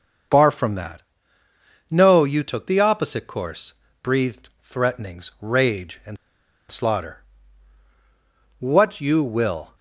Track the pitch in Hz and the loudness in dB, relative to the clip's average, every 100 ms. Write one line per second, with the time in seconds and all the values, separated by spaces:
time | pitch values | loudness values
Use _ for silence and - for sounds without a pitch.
0 | _ _ _ 143 151 - 117 98 85 82 | _ _ _ 6 6 2 -4 -4 -8 -14
1 | _ _ _ _ _ _ _ _ _ 165 | _ _ _ _ _ _ _ _ _ 4
2 | 190 180 143 147 143 117 - 190 208 208 | 6 6 4 0 -4 -8 -2 0 2 0
3 | 139 117 - - 85 85 - _ _ _ | -4 -6 -8 -8 -8 -10 -16 _ _ _
4 | - 135 127 107 - _ - 127 123 123 | -2 0 0 -6 -20 _ -14 -2 -2 -2
5 | 95 87 - _ 107 127 131 101 87 - | -14 -14 -18 _ -2 2 2 -2 -10 -16
6 | - 107 _ _ _ _ - - 117 104 | -16 -18 _ _ _ _ -14 -4 -2 -2
7 | 82 - _ _ _ _ _ _ _ _ | -6 -18 _ _ _ _ _ _ _ _
8 | _ _ _ _ _ _ 127 160 208 - | _ _ _ _ _ _ 0 2 2 -2
9 | 143 160 135 110 110 82 76 _ | -2 0 0 -2 -2 -4 -10 _